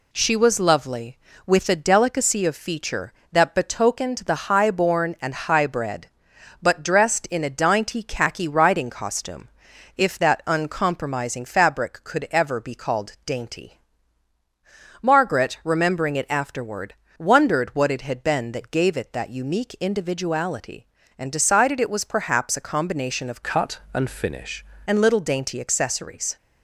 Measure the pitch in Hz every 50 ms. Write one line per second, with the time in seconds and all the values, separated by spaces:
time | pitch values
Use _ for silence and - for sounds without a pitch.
0 | _ _ _ - - - 226 214 226 240 226 - 190 170 156 143 - 131 127 120
1 | 117 120 - _ _ _ - - _ - 185 185 - - 185 156 - 196 185 208
2 | 233 254 - 269 254 - - 208 185 165 143 - - - 170 151 - - - 101
3 | 90 - _ _ _ _ - 170 165 160 _ 190 180 - - - 226 233 240 -
4 | 262 254 254 - - - 160 151 - - 202 196 208 220 196 175 175 170 170 170
5 | 165 165 170 _ - 131 131 - - - 165 156 147 139 131 123 113 107 101 -
6 | - _ _ _ _ _ _ - - - - _ - 175 175 - 147 - 180 202
7 | 214 233 - - - - 175 170 151 143 135 - 160 170 190 214 214 - - 233
8 | 208 - - - 165 160 - - 180 151 143 156 156 180 196 170 131 120 - -
9 | 110 101 - - - 92 87 67 - - _ _ _ _ - - - - _ -
10 | 185 185 - - 170 156 143 - - - 160 156 156 151 - - 208 180 175 -
11 | 160 143 135 127 123 120 - 127 123 - - 190 180 160 139 - 120 104 - -
12 | _ - - 165 147 - - 165 165 147 131 117 110 127 117 - - - 120 107
13 | 104 - - _ _ - 139 123 117 107 - - - - _ _ _ _ _ _
14 | _ _ _ _ _ _ _ _ _ _ _ _ _ _ _ - - - - -
15 | - 247 277 277 262 180 160 127 127 127 - - _ 160 160 160 170 175 185 165
16 | 160 147 143 139 131 _ 147 143 143 - - 139 123 110 107 98 95 101 - _
17 | _ _ _ _ 165 175 240 285 302 247 170 131 123 - - 143 143 143 139 127
18 | - 143 131 127 _ 156 151 135 117 117 117 117 113 - - 160 175 185 170 135
19 | 107 _ - 123 113 - 117 127 127 135 165 214 247 _ - _ 175 190 202 202
20 | 175 175 180 170 185 170 160 156 170 185 151 113 - - - - _ _ _ _
21 | _ _ _ - 131 135 139 156 - - 196 202 240 269 285 247 240 - 208 208
22 | - _ - 220 - - 131 120 - - - 139 - - - 151 160 180 185 143
23 | 131 127 - - 131 123 120 - - - - 160 - - - - - - - 127
24 | 131 123 - - - 92 69 65 - - - - - - - - - - 208 208
25 | 214 226 233 214 160 160 139 135 135 - - 123 123 - - - 143 123 - -
26 | - 73 - - - - - _ _ _ _ _